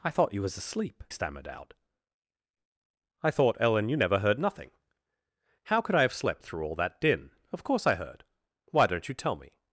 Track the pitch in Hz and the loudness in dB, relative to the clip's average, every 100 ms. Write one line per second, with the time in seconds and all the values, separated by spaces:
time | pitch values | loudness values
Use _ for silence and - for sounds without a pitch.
0 | 165 165 160 101 98 - - 220 220 - | -2 2 2 0 -4 -6 -8 -6 -6 -10
1 | - - 80 71 67 64 - - _ _ | -18 -8 -6 -6 -14 -14 -18 -20 _ _
2 | _ _ _ _ _ _ _ _ _ _ | _ _ _ _ _ _ _ _ _ _
3 | _ _ 156 147 127 - 117 110 107 147 | _ _ -2 4 2 4 2 2 2 0
4 | 92 98 104 110 196 - 65 _ _ _ | 2 4 4 2 -2 -4 -20 _ _ _
5 | _ _ _ _ _ _ - 220 - 175 | _ _ _ _ _ _ -2 0 2 4
6 | 127 - 110 80 - 85 78 80 87 _ | 4 2 -4 -4 -10 -8 -6 -2 -4 _
7 | 156 113 69 _ _ 180 - 262 - 87 | 0 0 -4 _ _ -10 -2 0 0 -2
8 | 78 - - _ _ _ _ 156 107 87 | -6 -12 -20 _ _ _ _ 2 2 2
9 | - 131 156 82 67 _ _ | -6 -6 -4 -6 -10 _ _